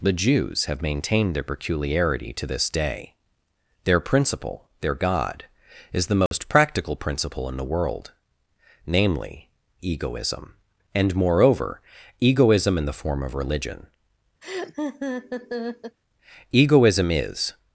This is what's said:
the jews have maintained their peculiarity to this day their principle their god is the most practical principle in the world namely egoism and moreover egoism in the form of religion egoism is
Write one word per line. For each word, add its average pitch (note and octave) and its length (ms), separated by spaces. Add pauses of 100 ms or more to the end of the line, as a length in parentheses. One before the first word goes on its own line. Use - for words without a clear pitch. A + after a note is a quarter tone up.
the F#2+ 100
jews F#2 520
have C#2+ 160
maintained E2 540
their C#2+ 80
peculiarity C#2+ 880
to - 140
this - 240
day G#2+ 420 (680)
their F2+ 160
principle - 680 (120)
their D2 160
god F2 500 (460)
is F#2 160
the G#2 80
most F#2+ 320
practical D3 480
principle C#2 540
in C2 80
the C2 80
world C#2 480 (760)
namely E2 640 (320)
egoism C2 720 (420)
and G2 220
moreover F2+ 640 (400)
egoism A2 560
in D2+ 80
the C#2+ 100
form C#2+ 260
of C2 140
religion C#2 520 (2750)
egoism A#2+ 580
is A#1 440 (220)